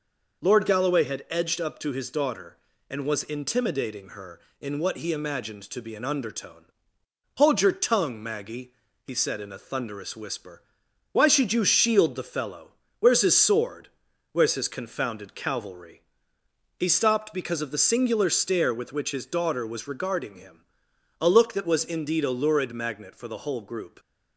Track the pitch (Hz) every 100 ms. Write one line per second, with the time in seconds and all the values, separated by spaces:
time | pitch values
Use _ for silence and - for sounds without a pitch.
0 | _ _ _ _ 165 208 196 190 185 175
1 | 135 139 - 165 165 - 160 - 151 131
2 | 123 151 139 95 85 _ _ _ _ 139
3 | 139 147 - 147 139 247 240 139 117 104
4 | 95 101 92 85 _ _ 143 147 180 151
5 | 165 151 151 139 110 104 95 123 110 107
6 | 127 147 117 - 92 82 _ _ _ _
7 | _ _ _ - 302 233 196 185 - 220
8 | 151 110 113 107 101 120 123 _ _ _
9 | - 123 143 107 101 98 - 135 117 101
10 | 92 110 104 - 90 85 _ _ _ _
11 | _ 226 302 - 214 226 196 - 226 220
12 | 160 123 - 135 110 87 80 _ _ _
13 | 226 247 190 - - 190 110 87 - _
14 | _ _ _ 165 151 139 120 - 117 -
15 | 127 107 101 - 156 131 101 90 85 -
16 | _ _ _ _ _ _ _ _ 185 -
17 | 220 214 220 180 156 160 143 147 - 240
18 | 254 220 185 - - 185 139 117 120 147
19 | - 135 - 170 170 127 110 113 - 135
20 | 185 185 117 95 95 87 _ _ _ _
21 | _ _ 170 202 233 196 170 160 - 165
22 | 147 160 139 123 151 151 131 120 117 107
23 | 95 - 117 107 147 127 101 117 90 -
24 | _ _ _